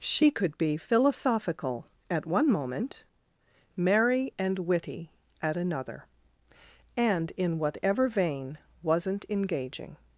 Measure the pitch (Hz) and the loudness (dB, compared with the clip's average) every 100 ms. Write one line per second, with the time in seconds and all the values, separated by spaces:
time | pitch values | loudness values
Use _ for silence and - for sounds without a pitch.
0 | - - 302 - 185 - 156 151 - 233 | -4 4 4 4 -2 0 -2 -2 2 4
1 | 277 269 269 226 - 160 135 120 - _ | 4 2 0 0 -2 -4 -4 -6 -10 _
2 | _ 165 165 185 302 175 131 127 254 - | _ -4 0 2 4 2 0 -4 -6 -8
3 | _ _ _ _ _ _ _ - 180 208 | _ _ _ _ _ _ _ -2 2 4
4 | 240 254 262 - 190 190 170 175 - 143 | 4 2 -2 -2 -2 0 0 0 0 -12
5 | 165 _ _ _ 156 160 175 151 127 - | -12 _ _ _ -4 -2 -2 -2 -6 -12
6 | - _ _ _ _ - - _ _ - | -18 _ _ _ _ -20 -20 _ _ -2
7 | 233 180 165 - 180 160 151 - 190 208 | 0 2 -2 -2 -2 0 -2 0 0 2
8 | 262 214 175 139 131 151 _ _ 170 165 | 0 2 0 -2 -8 -12 _ _ 0 0
9 | 190 202 - 202 196 151 131 - - 147 | 0 -4 -2 -2 0 -2 -4 -8 -12 -16
10 | _ | _